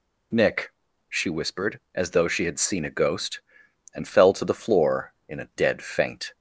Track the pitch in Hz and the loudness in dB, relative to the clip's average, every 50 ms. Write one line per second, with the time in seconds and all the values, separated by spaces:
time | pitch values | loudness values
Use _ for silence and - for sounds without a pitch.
0 | _ _ _ _ _ _ 113 117 104 87 - - - - _ _ _ _ _ _ | _ _ _ _ _ _ 2 4 4 4 2 -2 -10 -10 _ _ _ _ _ _
1 | _ _ - - - 98 78 80 73 - _ 92 95 107 - - _ _ _ 92 | _ _ -8 -6 -4 -4 -4 -4 -6 -6 _ -4 -4 -4 -6 -6 _ _ _ -6
2 | 90 85 - 87 85 85 - - 90 85 76 - - - 107 87 76 69 67 - | -6 0 2 2 2 2 0 -2 -4 -4 -2 -2 -2 -2 -2 -4 -4 -6 -2 -2
3 | 78 73 85 - - - - - _ _ _ - - _ _ _ _ - _ - | -2 -2 0 -4 -6 -8 -10 -12 _ _ _ -20 -20 _ _ _ _ -18 _ -14
4 | - - - 107 92 95 95 - 92 92 - - - - 110 87 78 67 65 67 | -14 0 6 6 8 8 6 2 -2 -4 -4 -4 0 2 4 4 4 4 0 -2
5 | - - _ _ _ - 76 71 64 _ _ - 80 69 64 - - - - - | -6 -10 _ _ _ -14 -14 -14 -14 _ _ 0 0 0 0 -2 -10 -6 -2 -2
6 | 76 62 60 _ - - - _ | -2 -2 -4 _ -14 -16 -14 _